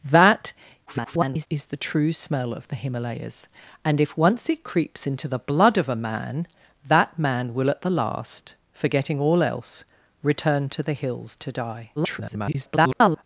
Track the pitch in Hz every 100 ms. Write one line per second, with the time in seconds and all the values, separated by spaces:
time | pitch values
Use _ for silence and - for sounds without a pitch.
0 | 139 160 190 226 - - - - - -
1 | 117 165 135 135 - 147 - 143 - 156
2 | 151 160 - 143 120 113 - 123 135 120
3 | 120 117 113 - - - - - 156 147
4 | 147 - 165 240 - 320 - 175 151 -
5 | 143 135 139 127 - 147 214 214 135 117
6 | 113 113 123 135 170 _ _ _ 135 156
7 | - - 147 123 123 120 131 - 185 170
8 | 110 - - - - - _ - 143 139
9 | 135 143 147 175 139 120 - - - _
10 | _ _ 143 143 160 143 139 - - 143
11 | 135 120 117 - - 127 117 113 113 143
12 | 160 - 107 - 101 139 - - 165 -
13 | 214 156